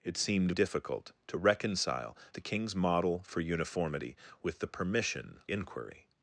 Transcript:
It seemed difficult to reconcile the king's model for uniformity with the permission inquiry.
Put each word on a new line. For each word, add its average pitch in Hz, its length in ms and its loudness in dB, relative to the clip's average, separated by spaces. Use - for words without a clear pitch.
It 87 140 -2
seemed 92 340 4
difficult 85 600 0
to 101 100 -4
reconcile 90 800 2
the - 80 -10
king's 107 340 -4
model 87 500 4
for - 160 -4
uniformity 80 720 -2
with 85 180 -4
the - 100 -2
permission 92 800 -4
inquiry. 62 560 -6